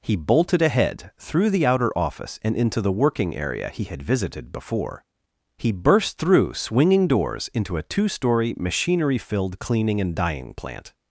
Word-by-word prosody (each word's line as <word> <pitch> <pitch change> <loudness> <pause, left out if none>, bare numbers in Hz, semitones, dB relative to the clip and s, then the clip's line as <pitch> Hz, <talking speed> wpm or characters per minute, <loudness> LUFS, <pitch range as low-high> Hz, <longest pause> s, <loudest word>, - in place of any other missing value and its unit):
He 110 - -1
bolted 165 - +2
ahead, 160 -2 +1
through 200 +7 0
the 190 -5 +2
outer 125 -3 +2
office 80 -5 -4
and 110 0 -1
into 115 0 0
the 100 -2 0
working 105 - 0
area - - -5
he - - -7
had 70 - -10
visited 90 - -3
before. - - -6 0.5
He 115 - -1
burst 110 - +3
through 180 +4 +3
swinging 185 +11 +3
doors - - -1
into 100 -8 -3
a 80 - -4
two 205 - -1
story, 115 - 0
machinery 140 - 0
filled 95 -3 -4
cleaning 110 -3 0
and 90 -4 -3
dyeing 75 -8 -4
plant. - - -12
115 Hz, 170 wpm, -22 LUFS, 95-155 Hz, 0.5 s, burst